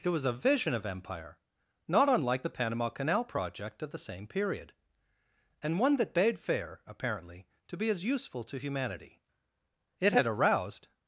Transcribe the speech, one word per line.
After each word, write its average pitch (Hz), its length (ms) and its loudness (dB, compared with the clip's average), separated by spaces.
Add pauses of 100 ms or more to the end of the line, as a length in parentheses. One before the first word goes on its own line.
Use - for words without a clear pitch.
It 175 60 2
was 156 160 0
a 123 80 2
vision 185 400 2
of 110 120 -2
empire, 90 540 -6 (480)
not 233 220 6
unlike 135 360 2
the - 140 -6
Panama 117 320 0
Canal 170 360 -2
project 98 580 -6
of 143 80 -8
the 160 80 -10
same 98 300 -10
period, 180 440 -4 (880)
and 160 180 0
one 269 180 4
that - 180 0
bade 190 240 4
fair 87 480 -4
apparently 95 600 -6 (200)
to 175 100 -8
be 220 120 -2
as 185 160 -2
useful 226 400 -2
to 135 140 -8
humanity. 123 600 -6 (800)
It 190 140 4
had 147 140 4
aroused 113 600 0 (200)